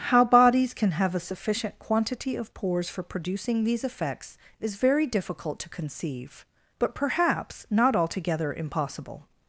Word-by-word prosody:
How 245 Hz, 0 st, +7 dB
Bodies 250 Hz, +1 st, +7 dB
can 210 Hz, -4 st, +1 dB
have 185 Hz, +2 st, 0 dB
a 180 Hz, -, -1 dB
sufficient 210 Hz, +5 st, -4 dB
quantity 225 Hz, +4 st, -1 dB
of 230 Hz, -, -7 dB
Pores 175 Hz, -3 st, -2 dB
for 185 Hz, -, -6 dB
producing 190 Hz, +6 st, -3 dB
these 230 Hz, +2 st, 0 dB
Effects 260 Hz, -1 st, -5 dB, 0.2 s
is 220 Hz, -2 st, -4 dB
very 275 Hz, +8 st, +3 dB
difficult 180 Hz, -9 st, -4 dB
to -, -, -7 dB
conceive, 145 Hz, -5 st, -8 dB, 0.3 s
but -, -, 0 dB
perhaps 305 Hz, +5 st, 0 dB
not 235 Hz, +5 st, +4 dB
altogether 165 Hz, -3 st, -1 dB
impossible. 150 Hz, -2 st, -6 dB
205 Hz, 145 wpm, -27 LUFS, 170-245 Hz, 0.3 s, How